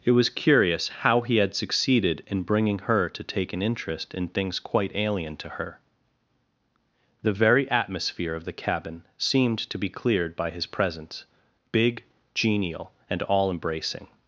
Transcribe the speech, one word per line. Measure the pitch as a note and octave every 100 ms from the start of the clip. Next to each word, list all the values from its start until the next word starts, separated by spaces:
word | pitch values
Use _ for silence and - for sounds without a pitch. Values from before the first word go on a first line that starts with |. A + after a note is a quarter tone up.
It | -
was | A#2+ A#2+
curious | - - C3+ F#2 E2 -
how | - B2 A#2+
he | A2 A2+
had | G2+
succeeded | - G2+ - - B2 F#2+ D#2 -
in | G2
bringing | F#2 G#2+ G#2+ G2
her | - A2 F2
to | -
take | - - F#2
an | F2+
interest | G#2 A#2 - D#2 -
in | F#2 F2
things | - F#2+ F2+
quite | - A2+ G2
alien | G2 G#2+ G2+ D#2+ D#2
to | D#2
her. | - F2 - _ _ _ _ _ _ _ _ _ _ _ _ _ _
The | A2
very | G2 A2 B2+ C#3
atmosphere | B2 G2+ F#2 - - E2
of | E2
the | E2+
cabin | - - E2+ E2 E2 _ _
seemed | - C3+ B2 A2
to | - G2
be | G2
cleared | - B2 G2+ E2+
by | - E2+
his | E2+
presence, | - - F#2+ D#2+ D#2 - - _ _ _ _
big, | A2 A#2 A#2 _ _ _
genial, | - A2+ G#2 F#2 D#2+ F#2+ _ _
and | F2
all | - G2 G2
embracing. | F2 E2+ D#2+ - - - _